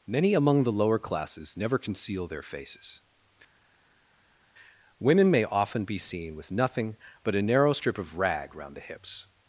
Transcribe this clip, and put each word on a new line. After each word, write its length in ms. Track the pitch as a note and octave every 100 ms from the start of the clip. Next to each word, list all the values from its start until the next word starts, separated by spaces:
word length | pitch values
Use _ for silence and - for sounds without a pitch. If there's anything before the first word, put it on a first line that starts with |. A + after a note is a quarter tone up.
| -
Many 260 | B2 F#3+
among 300 | F#3+ C#3+ C#3+
the 80 | A#2+
lower 260 | G#2 G#2+ A2
classes 580 | - E2 D#2 - D#2
never 220 | - A2 C3
conceal 500 | - G2 - F#2+ F2
their 140 | D#2
faces; 600 | - C#2+ C2+ - - - _ _ _ _ - _ _ _ _ _ _ _ _ _ _ - - _ _ _
women 320 | A#2+ F3+ F#3+
may 140 | D3
often 400 | G#2+ G2 G2+ A#2+
be 140 | G2 G2+
seen 380 | - F2+ E2 D#2
with 140 | -
nothing 460 | F#2+ B2+ - A2 A2 - -
but 140 | A2+ G2+
a 60 |
narrow 320 | G#2 B2+ C#3+
strip 260 | C#3 B2+ G#2
of 180 | E2+ D#2+
rag 380 | F#2+ D2+ C#2+
round 220 | D#2 C#2+ C#2
the 100 | -
hips. 400 | - - - - _